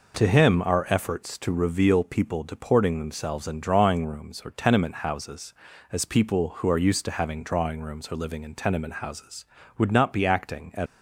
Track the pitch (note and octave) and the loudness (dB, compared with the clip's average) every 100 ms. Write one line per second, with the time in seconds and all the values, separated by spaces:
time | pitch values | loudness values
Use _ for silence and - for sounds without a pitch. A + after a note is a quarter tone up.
0 | _ - G2+ B2+ D3+ F2 F#2 F2+ - F#2+ | _ 0 4 6 6 4 2 0 2 -2
1 | - E2+ - - - E2+ F2 E2+ G2 F#2 | -2 -8 -10 -8 -4 0 0 4 4 4
2 | F2 - F#2 E2+ D#2 - - B2 F#2+ D#2+ | 2 -2 -2 -4 -8 -14 2 4 4 -2
3 | D2+ - D#2+ D2+ D#2+ D#2 F2 F#2+ G2+ F2 | -6 -6 -6 -6 -8 -8 2 4 4 2
4 | D#2+ D2 D#2 E2 - - A#2+ A#2 E2 - | -2 -8 -14 -16 -16 -2 2 2 0 -4
5 | D#2+ D2 - C#2+ - _ - - _ F2+ | -6 -6 -10 -14 -16 _ -20 -20 _ -6
6 | - A#2+ A2 F#2+ E2 - F#2+ E2+ F#2 G2 | 0 2 2 0 0 -2 0 4 2 2
7 | - - D#2+ D#2 D#2+ F2+ D#2+ D#2 D#2 D2+ | -4 -4 -4 -6 -2 -2 -2 -4 -10 -10
8 | - D#2+ E2 D#2+ D2+ D2+ G#2 F2 D2+ - | -8 -6 -6 -8 -10 -6 -2 -2 -4 -8
9 | - - _ - - - - - G#2+ A#2 | -10 -12 _ -20 -20 -20 -20 -2 2 4
10 | C3+ G#2 F#2+ F#2 - D2 C#2+ - F2+ _ | 2 0 2 0 -2 -12 -10 -8 -8 _